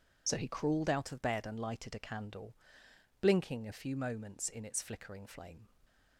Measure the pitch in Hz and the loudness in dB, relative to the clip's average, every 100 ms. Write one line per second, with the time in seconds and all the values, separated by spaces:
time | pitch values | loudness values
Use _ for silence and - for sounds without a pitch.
0 | _ _ - 113 127 - 151 156 160 143 | _ _ 0 0 0 2 4 4 4 2
1 | - 131 123 113 107 110 113 113 117 113 | 2 -2 2 2 0 -2 -2 -2 -6 -8
2 | - 110 107 107 107 - - - - - | -6 -6 -6 -8 -12 -14 -20 -20 -20 -20
3 | _ _ 190 190 - 123 110 - 135 135 | _ _ 8 8 4 -4 -4 -4 -2 0
4 | 127 113 104 98 - 113 107 - - 110 | 0 -2 -6 -6 -6 -4 -4 -4 -4 -8
5 | - 98 101 - 90 87 110 - - _ | -6 -10 -10 -12 -12 -14 -18 -20 -20 _
6 | _ | _